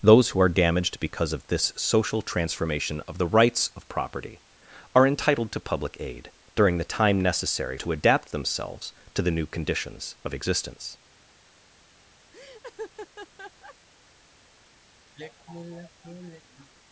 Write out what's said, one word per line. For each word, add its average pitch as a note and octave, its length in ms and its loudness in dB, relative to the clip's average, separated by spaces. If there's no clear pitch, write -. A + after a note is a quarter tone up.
Those A2 260 8
who F#2 120 0
are F#2 80 6
damaged F2 500 2
because D#2+ 320 -4
of D2 140 -6
this - 300 -2
social - 480 0
transformation D#2 840 -4
of E2+ 120 -12
the F2+ 80 2
rights A2+ 480 4
of - 120 -18
property - 540 -8
are C3 100 8
entitled C#3 460 0
to - 80 -6
public D2 400 -4
aid B1+ 320 -10
during F2+ 240 4
the E2 60 -2
time G2+ 360 2
necessary C#2+ 580 -2
to E2 140 -4
adapt A2 400 2
themselves - 600 -8
to - 80 0
the F2 100 2
new E2 140 0
conditions - 760 -6
of C#2 100 -6
existence. - 640 -6